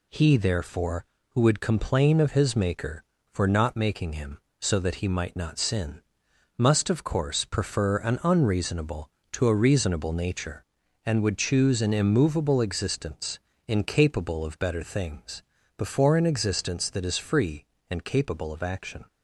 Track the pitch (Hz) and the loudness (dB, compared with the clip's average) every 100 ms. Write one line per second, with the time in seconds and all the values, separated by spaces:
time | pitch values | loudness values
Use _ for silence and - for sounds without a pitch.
0 | _ - 151 135 95 87 - - 87 85 | _ 2 4 6 4 0 -2 -6 -4 -4
1 | - _ _ 127 113 107 - 110 - 131 | -10 _ _ 2 2 2 0 0 2 2
2 | 143 160 147 139 143 113 90 80 82 78 | 4 4 4 2 2 2 0 -2 -8 -10
3 | _ _ _ - 98 104 120 113 107 - | _ _ _ 0 2 4 2 0 -2 -2
4 | 85 76 71 71 _ _ - 101 90 - | -6 -6 -10 -14 _ _ -2 0 -2 -2
5 | 101 90 90 - 87 - - 110 78 76 | -2 -2 -4 -6 -8 -6 -4 -4 -6 -10
6 | _ _ _ _ _ - 123 151 - 170 | _ _ _ _ _ 0 2 2 0 -4
7 | - 95 73 - - - 98 - 101 101 | -2 -4 -4 -6 -4 -4 -2 0 0 0
8 | 113 123 170 180 123 90 85 85 80 78 | -2 -2 2 4 4 2 -2 -6 -6 -10
9 | 76 _ _ - 120 107 123 143 101 85 | -12 _ _ 0 2 4 4 4 2 -2
10 | 80 82 87 - - - _ _ _ _ | -2 -2 -2 -4 -10 -14 _ _ _ _
11 | - 110 107 98 - 135 135 120 107 107 | -2 0 0 -2 0 2 4 2 2 2
12 | 101 110 156 160 143 135 110 - 95 - | 4 4 4 2 2 2 0 -2 -4 -6
13 | 80 - - - _ _ - 107 98 - | -10 -10 -12 -12 _ _ -2 -2 0 2
14 | 151 110 85 80 80 - 90 85 76 104 | 2 2 -4 -4 -6 -4 -4 -4 -6 -6
15 | 85 69 - - _ _ _ - - - | -6 -10 -16 -18 _ _ _ -10 -6 2
16 | 139 160 165 151 104 90 - 87 - 101 | 4 4 2 0 -2 -2 -4 -6 -6 -4
17 | 90 - - 156 92 73 _ _ _ 87 | -4 -6 0 0 0 -6 _ _ _ -8
18 | - 135 - 78 80 78 90 95 - - | -2 -2 -2 -6 -6 -6 -6 -6 -10 -16
19 | - _ | -18 _